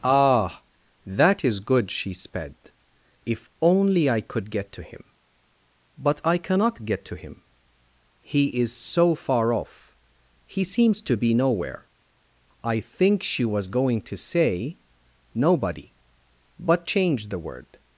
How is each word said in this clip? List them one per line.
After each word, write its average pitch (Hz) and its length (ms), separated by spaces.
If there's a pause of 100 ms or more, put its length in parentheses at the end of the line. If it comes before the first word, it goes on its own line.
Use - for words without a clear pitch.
"Ah! 131 600 (420)
that 139 400
is 107 140
good," 107 320
she - 220
sped: 78 420 (720)
"if 117 240 (120)
only 185 480
I 113 120
could 107 280
get 104 220
to - 120
him! - 200 (920)
But 143 260
I 170 140
cannot 190 480
get 104 200
to 98 100
him. 78 280 (800)
He 143 260
is 123 280
so 170 400
far 120 380
off! - 420 (500)
He - 180
seems 226 380
to 120 160
be 117 160
nowhere." 113 540 (760)
I 117 160
think 196 440
she - 200
was 104 240
going 120 360
to - 120
say 127 600 (560)
nobody, 117 600 (680)
but 170 280
changed 143 460
the 95 80
word. 65 400 (180)